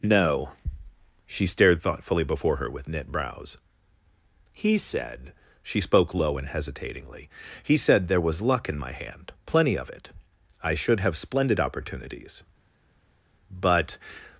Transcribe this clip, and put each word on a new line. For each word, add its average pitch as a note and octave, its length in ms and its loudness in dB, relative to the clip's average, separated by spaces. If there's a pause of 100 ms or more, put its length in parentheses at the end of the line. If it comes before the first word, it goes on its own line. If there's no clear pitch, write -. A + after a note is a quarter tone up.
"No." E2 500 4 (760)
She - 200 -2
stared F2+ 360 6
thoughtfully E2+ 420 -2
before D2 320 0
her B1 140 -6
with C2+ 180 -10
knit D2+ 240 -8
brows. C#2+ 460 -8 (960)
"He G#3+ 220 2
said" A#1+ 560 -4 (280)
she - 200 -4
spoke F#2 320 4
low D2+ 240 0
and C#2 100 -6
hesitatingly A#1+ 840 -8 (320)
"he D3+ 140 2
said G#2+ 320 6
there F2+ 140 4
was E2 200 0
luck B2 280 0
in D2 100 -6
my B1+ 140 -8
hand - 400 -14 (120)
plenty D3+ 320 2
of C2 140 -6
it; - 220 -16 (500)
I D#2+ 140 0
should A2 240 2
have F2+ 160 0
splendid C3 420 0
opportunities. - 840 -6 (1080)
But F2+ 480 0 (400)